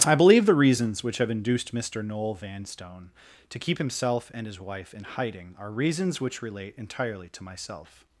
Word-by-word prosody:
"I 155 0 +6
believe 205 +7 +8
the - - +8
reasons 120 -7 +3
which 120 0 -4
have 120 -2 +1
induced 120 +2 -2
Mister 115 -1 -5
Noel 105 0 -5
Vanstone 95 -3 -14 0.4
to - - -10
keep 175 +1 -2
himself 125 -5 -3
and 115 -1 -9
his 100 -3 -13
wife 95 0 -12
in 105 - -14
hiding 95 -5 -8
are 100 0 -12
reasons 165 - -2
which 130 -1 -6
relate 100 -4 -11
entirely 110 -5 -8
to 95 - -16
myself. 90 -5 -14
110 Hz, 185 wpm, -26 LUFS, 100-125 Hz, 0.4 s, believe